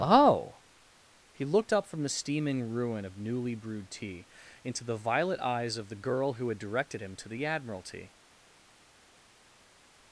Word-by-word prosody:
"Oh!" - - +8 0.7
He 135 - -5
looked 210 +11 +3
up 200 -2 +4
from 165 -6 -5
the 140 - -1
steaming 145 -1 0
ruin 115 -2 -2
of 95 +1 -12
newly 120 +3 -3
brewed 110 -3 -9
tea 95 -6 -10 0.4
into 125 -1 -4
the 115 -1 -3
violet 155 - +2
eyes 120 -2 0
of 110 -3 -8
the 110 - -9
girl 130 +6 0
who 125 0 -3
had 110 - -2
directed 110 +5 -3
him 95 -2 -10
to 100 - -11
the 115 +7 -4
Admiralty. 120 - -5
120 Hz, 155 wpm, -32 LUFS, 110-140 Hz, 0.7 s, Oh